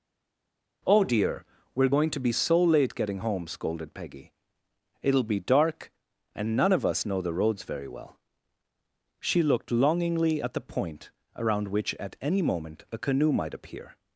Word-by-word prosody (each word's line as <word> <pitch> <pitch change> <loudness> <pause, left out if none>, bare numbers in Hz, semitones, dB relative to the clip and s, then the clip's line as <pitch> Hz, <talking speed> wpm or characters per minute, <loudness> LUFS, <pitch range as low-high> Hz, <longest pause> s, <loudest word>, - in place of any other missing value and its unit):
"Oh, 205 0 +6
dear! 115 - 0 0.3
We're 135 +1 +3
going 150 +2 +4
to 145 - -3
be 125 -2 0
so 165 +8 +3
late 155 -6 +4
getting 100 -2 -3
home," 95 -4 -3
scolded 80 -1 -6
Peggy. 70 -1 -12 0.7
"It'll 135 -2 +3
be 105 -2 -1
dark, 155 +7 +2 0.4
and 110 +2 -2
none 195 - +4
of 185 - +2
us - - 0
know 95 -2 -1
the 90 -2 -3
roads 105 +3 0
very 70 -1 -7
well." - - -14 1.0
She 175 - +2
looked 150 -5 0
longingly 160 +4 +2
at - - -4
the - - -5
point 75 -3 -6 0.2
around 105 -3 -1
which 105 +2 -1
at 100 - -9
any 180 +7 0
moment 80 - -3
a 115 - -5
canoe 145 +2 +2
might - - -2
appear. - - -13
120 Hz, 165 wpm, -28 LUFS, 100-155 Hz, 1.0 s, Oh